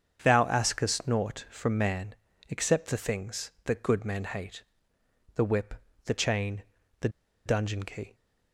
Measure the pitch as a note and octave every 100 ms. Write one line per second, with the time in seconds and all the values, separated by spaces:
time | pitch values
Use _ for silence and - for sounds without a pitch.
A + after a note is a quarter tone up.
0 | _ _ C3 A#2+ A#2 B2 A2+ - A#2 -
1 | - A2+ G#2 - - - A#2 A2 G#2 F#2
2 | G2+ - _ _ - - - D#3+ - C3+
3 | - G2+ G2+ - - _ - A#2 - G#2+
4 | G#2+ G2 G2 G#2 F#2 - _ _ _ _
5 | _ _ _ - G#2+ G#2+ - - _ _
6 | - C#3+ - G#2 G2+ G2+ - _ _ _
7 | A#2+ - _ _ - G#2+ G#2+ G2+ G2 -
8 | - _ _ _ _